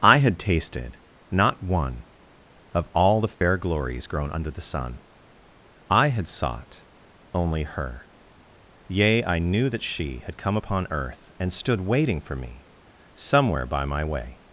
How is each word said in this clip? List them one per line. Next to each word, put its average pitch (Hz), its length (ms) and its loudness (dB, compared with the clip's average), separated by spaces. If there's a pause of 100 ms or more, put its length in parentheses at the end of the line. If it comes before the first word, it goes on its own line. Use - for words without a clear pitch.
I 113 140 10
had 127 220 4
tasted 67 580 -2 (320)
not 98 320 2
one 73 440 -2 (680)
Of - 220 0
all 98 260 6
the 110 60 0
fair 92 280 2
glories 76 520 -4
grown 73 240 -4
under 78 180 -4
the - 180 -8
sun. 62 360 -6 (880)
I 120 160 4
had 113 200 -2
sought - 580 -8 (480)
only 82 300 0
her. 64 460 -8 (760)
Yea, 107 360 2
I 87 140 0
knew 92 320 2
that 113 140 -4
she 67 420 -6
Had - 160 -12
come 104 160 0
upon 95 340 -2
earth 67 480 -6
and 92 140 -2
stood 117 300 0
waiting 110 400 0
for - 160 -10
me 64 300 -12 (480)
Somewhere 92 520 2
by 69 180 -2
my 71 200 -2
way. 67 340 -6 (140)